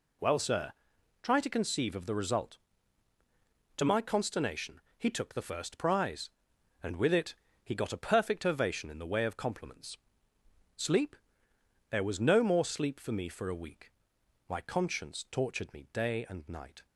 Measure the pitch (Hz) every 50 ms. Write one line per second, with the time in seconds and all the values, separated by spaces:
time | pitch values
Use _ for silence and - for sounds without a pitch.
0 | _ _ _ _ 85 117 151 143 - - 123 92 73 69 - _ _ _ _ _
1 | _ _ _ _ - - 254 285 - - - 233 202 - - - 131 107 90 98
2 | 87 101 107 104 101 92 120 107 - - - _ _ _ _ _ _ _ _ _
3 | _ _ _ _ _ _ _ _ _ _ _ _ _ _ _ - 143 143 202 220
4 | - - - 208 202 - - 185 147 101 80 - - - - - _ _ _ _
5 | - 233 - - 120 - - 120 - - 90 85 87 - - - - 165 185 196
6 | 180 107 78 - - - _ _ _ _ _ _ _ _ _ _ - 87 87 87
7 | 110 156 175 170 - - - _ _ _ _ _ _ - - - 107 - - 95
8 | - - 214 226 214 - - - - 180 160 135 123 95 - - - 80 76 78
9 | 82 85 98 110 113 113 - - - 123 101 - - 69 - - - - - _
10 | _ _ _ _ _ _ _ _ _ - _ _ _ _ _ - - - 156 233
11 | 294 - - - _ _ _ _ _ _ _ _ _ _ _ _ _ _ - 104
12 | 98 104 101 87 113 143 190 226 247 208 175 175 156 - - - 151 143 131 -
13 | - - 117 95 90 87 - - 104 92 90 85 82 78 76 _ - - _ _
14 | _ _ _ _ _ _ _ _ _ - - 90 - - - 180 180 165 - -
15 | - 73 - - - _ - 127 131 117 - - 90 - - 73 69 _ - 113
16 | 113 117 117 113 120 - 98 87 73 - 85 80 67 64 - - - _ _